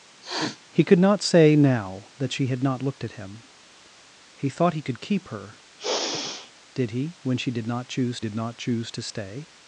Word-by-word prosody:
He 170 - +4
could 195 +4 +7
not 195 -1 +5
say 155 -4 +8
now 115 -10 +2
that 130 -2 -4
she 135 -1 -1
had 130 +1 -3
not 130 -2 0
looked 135 -2 -5
at 115 - -8
him. 105 +2 -15 0.9
He 140 - -4
thought 170 +5 +1
he 155 - -5
could 130 -4 -7
keep 200 -4 -3
her, 100 -2 -13 1.1
did 125 -4 -2
he, 135 +8 -5
when 130 -2 -1
she 130 +3 -3
did 120 -1 -6
not 120 +1 -5
choose 125 -3 -3
did 110 -1 -7
not 115 +1 -6
choose 115 -2 -4
to 120 - -8
stay? 120 - -9
130 Hz, 185 wpm, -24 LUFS, 115-145 Hz, 1.1 s, say